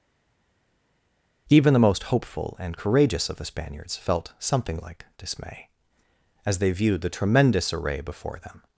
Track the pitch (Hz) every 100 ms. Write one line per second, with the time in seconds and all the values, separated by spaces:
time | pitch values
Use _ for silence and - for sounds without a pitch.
0 | _ _ _ _ _ _ _ _ _ _
1 | _ _ _ _ - 151 143 131 110 95
2 | - 120 - - 78 - 90 82 101 127
3 | 143 80 - - - - 73 73 - -
4 | - 85 - _ - 135 98 80 82 82
5 | - - 90 - - - - _ _ _
6 | _ _ _ _ - 92 98 90 107 92
7 | 85 - 98 123 139 95 - 80 76 69
8 | - - - - - - _